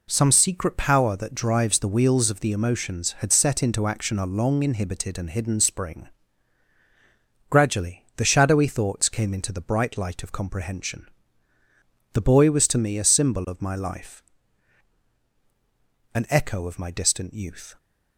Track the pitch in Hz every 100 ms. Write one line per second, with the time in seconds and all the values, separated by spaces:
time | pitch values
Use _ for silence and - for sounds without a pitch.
0 | - - 139 - - 175 185 - - 139
1 | 123 98 107 123 117 117 117 - 104 107
2 | 131 131 113 101 110 101 117 120 - 90
3 | 87 - 104 - 147 131 127 110 104 110
4 | - 104 92 98 123 143 143 110 95 95
5 | 98 92 87 104 113 107 - - 87 80
6 | - _ _ _ _ _ _ _ _ _
7 | _ _ _ _ _ 143 143 104 87 92
8 | _ - 113 143 139 151 143 - 101 -
9 | - - 104 95 - 95 - 107 120 -
10 | 90 - - - 98 98 90 92 - -
11 | - _ _ _ _ _ _ _ _ _
12 | _ 117 104 131 151 147 - 123 107 104
13 | 101 - 143 95 92 90 95 95 95 -
14 | - - _ _ _ _ _ _ _ _
15 | _ _ _ _ _ _ _ _ _ _
16 | _ 117 113 147 - 95 87 87 87 85
17 | 92 - 92 107 92 - - - _ _
18 | _